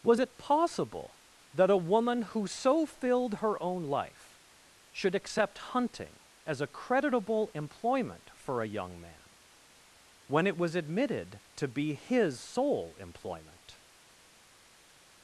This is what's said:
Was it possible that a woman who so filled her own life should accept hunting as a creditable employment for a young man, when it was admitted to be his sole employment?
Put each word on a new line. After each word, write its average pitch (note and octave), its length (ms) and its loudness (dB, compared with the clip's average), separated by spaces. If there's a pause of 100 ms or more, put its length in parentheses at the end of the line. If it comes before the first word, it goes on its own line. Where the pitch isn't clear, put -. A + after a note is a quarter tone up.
Was A#3 160 6
it B3+ 200 0
possible D#3+ 840 -2 (320)
that F#3 160 6
a G3+ 80 8
woman A3+ 440 2
who G#3 260 -2
so D4 400 2
filled B3 480 0
her G#3 260 0
own F3+ 220 -2
life C3+ 560 -4 (540)
should F#3 200 0
accept - 640 -2
hunting G#3+ 460 -2 (260)
as C#3+ 140 -4
a C#3+ 80 -2
creditable A3+ 840 0
employment D#3 800 -2
for B2 300 -4
a A2 60 -2
young F2+ 320 -6
man, E2 280 -20 (1000)
when D#3 200 4
it F#3 100 0
was E3+ 200 -2
admitted D#3 640 -4 (160)
to D3 100 -2
be C#3+ 280 -2
his G3 440 0
sole E3 560 -2
employment? E2+ 840 -14 (1400)